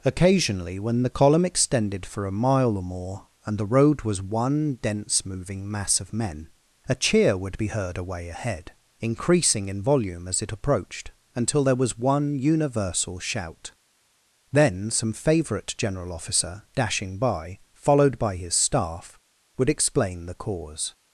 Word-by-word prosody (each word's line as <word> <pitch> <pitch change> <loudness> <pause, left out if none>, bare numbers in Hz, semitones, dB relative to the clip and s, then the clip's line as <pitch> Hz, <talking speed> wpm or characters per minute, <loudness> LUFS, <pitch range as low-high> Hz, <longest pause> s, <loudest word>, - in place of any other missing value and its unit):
Occasionally, 130 - +2
when 115 +4 0
the 125 - +1
column 145 +7 +5
extended 105 - +1
for 100 +2 -7
a 95 - -5
mile 125 +2 +2
or 95 - -6
more, 90 +2 -10 0.2
and 105 0 -4
the 110 -1 -3
road 140 +5 +5
was 105 -4 -3
one 130 +9 -1
dense 105 -4 0
moving 95 +1 -10
mass 105 -1 +2
of 100 -1 -14
men, 85 -9 -6 0.4
a - - +2
cheer 215 - +4
would 95 -1 -9
be 110 - -2
heard 100 -4 -5
away 90 -2 -8
ahead, 80 - -8 0.3
increasing 115 - +3
in 100 +1 -7
volume 95 -9 0
as 90 +3 0
it 110 0 -7
approached, 115 -4 -3 0.2
until 130 +4 +2
there 135 -1 +4
was 120 -5 -1
one 140 +3 +1
universal 125 - 0
shout. 85 - -6 0.8
Then 110 -8 +3
some 110 -1 +1
favorite 155 - 0
general 90 -2 -5
officer, 85 -1 -1
dashing 95 0 -2
by, 100 -5 -3
followed 145 -4 +4
by 110 -5 -1
his 90 -1 -3
staff, - - +1 0.4
would 130 +2 +1
explain 90 - +1
the 90 0 -11
cause. 85 -7 -6
105 Hz, 155 wpm, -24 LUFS, 95-135 Hz, 0.8 s, column